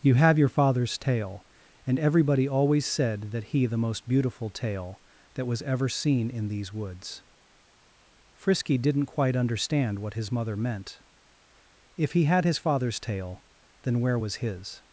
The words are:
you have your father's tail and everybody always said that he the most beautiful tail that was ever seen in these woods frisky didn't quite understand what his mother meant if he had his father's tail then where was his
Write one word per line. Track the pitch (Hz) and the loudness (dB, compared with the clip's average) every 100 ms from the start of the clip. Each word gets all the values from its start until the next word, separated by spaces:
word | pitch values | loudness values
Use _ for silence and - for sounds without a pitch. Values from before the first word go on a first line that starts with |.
you | 139 | 6
have | 123 160 156 | 6 6 6
your | 143 | 4
father's | - 139 123 120 - | 4 2 2 -2 -2
tail | - 120 98 92 _ _ _ _ - | -2 -2 -2 -10 _ _ _ _ -2
and | 131 | 0
everybody | 151 165 143 139 135 | 4 4 4 2 2
always | 135 143 147 | 2 2 2
said | - - 123 104 107 | 0 -2 -2 -2 -6
that | 113 | -8
he | 107 143 | -2 0
the | 123 113 | 0 0
most | 113 110 - | -2 -4 0
beautiful | 131 131 - 110 | 0 0 -4 -10
tail | - 117 98 90 98 _ _ _ | -6 -6 -6 -8 -14 _ _ _
that | - 123 | -8 -4
was | 117 | -4
ever | - 127 131 | -2 -2 -2
seen | - 151 131 117 | -2 0 0 0
in | 120 104 | -4 -4
these | 104 95 | -6 -6
woods | 107 101 90 - - _ _ _ _ _ _ _ _ _ _ _ | -8 -8 -10 -14 -18 _ _ _ _ _ _ _ _ _ _ _
frisky | _ - 185 - 131 | _ 0 0 2 2
didn't | 131 143 | 2 2
quite | 143 - 131 | -2 0 0
understand | 127 120 113 - 151 120 101 | 2 0 -2 0 0 0 -2
what | 104 | -4
his | 113 104 | -6 -4
mother | 120 113 | -4 -2
meant | 104 120 104 98 - _ _ _ _ _ _ _ _ _ - | -2 -4 -4 -10 -18 _ _ _ _ _ _ _ _ _ -4
if | 151 | 0
he | 175 | 2
had | 151 185 | 4 4
his | 170 160 | 2 0
father's | 165 139 123 - | 0 0 0 -4
tail | - 98 90 92 _ _ _ _ | -4 -4 -6 -12 _ _ _ _
then | 131 120 | -2 0
where | 123 120 | 0 0
was | 107 - | -2 -4
his | 120 90 92 - _ | -6 -6 -12 -18 _